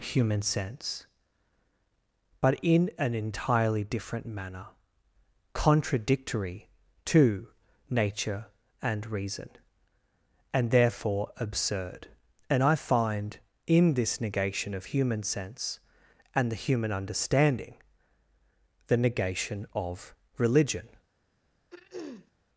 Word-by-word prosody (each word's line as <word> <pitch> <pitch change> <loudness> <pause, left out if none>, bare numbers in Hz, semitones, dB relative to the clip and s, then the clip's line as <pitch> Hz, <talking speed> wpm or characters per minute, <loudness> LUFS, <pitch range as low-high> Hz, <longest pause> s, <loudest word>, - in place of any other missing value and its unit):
human 110 -4 +1
sense, 105 +3 -3 1.4
but 130 +1 +4
in 170 +1 +5
an 135 -5 0
entirely 110 0 0
different 115 +2 -6
manner, 95 -4 -10 0.9
contradictory 130 - +1 0.4
to 125 - +5 0.4
Nature 105 -2 -1 0.4
and 110 -3 -2
reason, 100 -2 -6 1.0
and 125 -3 +2
therefore 115 -4 +3
absurd, 105 -5 -3 0.4
and 135 -3 +3
I 150 +3 +6
find 110 -6 -1 0.3
in 165 -2 +6
this 120 -2 0
negation 100 -2 -2
of 95 0 -8
human 125 -3 -1
sense 100 -2 -4 0.6
and 130 -4 +2
the - - -3
human 110 0 -1
understanding, 110 +7 +1 1.1
the 120 - +4
negation 105 -3 -1
of 90 -1 -6 0.2
religion. 125 +5 +2
110 Hz, 90 wpm, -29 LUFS, 100-130 Hz, 1.4 s, I